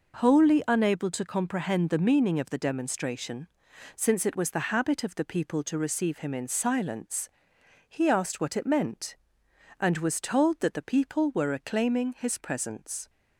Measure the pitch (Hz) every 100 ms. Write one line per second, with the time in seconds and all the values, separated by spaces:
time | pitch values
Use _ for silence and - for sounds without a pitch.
0 | _ - 240 285 311 302 - 233 214 202
1 | 190 - 196 196 180 190 175 185 170 160
2 | 190 285 220 160 135 139 143 131 127 -
3 | 131 120 - 120 165 _ _ - - -
4 | - 214 262 185 170 165 - 214 254 294
5 | 202 - 156 180 156 156 147 156 156 -
6 | 175 151 147 131 127 - 240 262 175 110
7 | - - - _ _ _ _ _ _ -
8 | 330 208 180 - 151 - 247 151 143 -
9 | - - _ _ _ _ - - 185 160
10 | 165 - - 254 311 330 175 - - 269
11 | 269 - 302 190 143 139 - 214 240 247
12 | 247 247 247 - - 123 113 107 - -
13 | - _ _